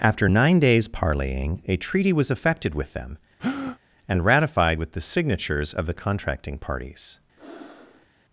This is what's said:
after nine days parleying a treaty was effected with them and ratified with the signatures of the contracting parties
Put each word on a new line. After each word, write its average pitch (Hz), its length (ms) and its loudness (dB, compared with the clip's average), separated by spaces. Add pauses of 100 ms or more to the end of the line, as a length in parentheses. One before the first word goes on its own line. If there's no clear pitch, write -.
after 107 240 2
nine 131 360 6
days 117 260 6
parleying 69 800 -2
a 95 80 2
treaty 190 380 0
was 147 180 2
effected 147 420 -2
with 73 200 -6
them 65 260 -12 (880)
and 90 160 0
ratified 98 560 2
with 80 160 -6
the - 80 -6
signatures 92 720 -2
of 80 140 -4
the 85 80 -6
contracting 73 640 -6
parties - 640 -10 (1120)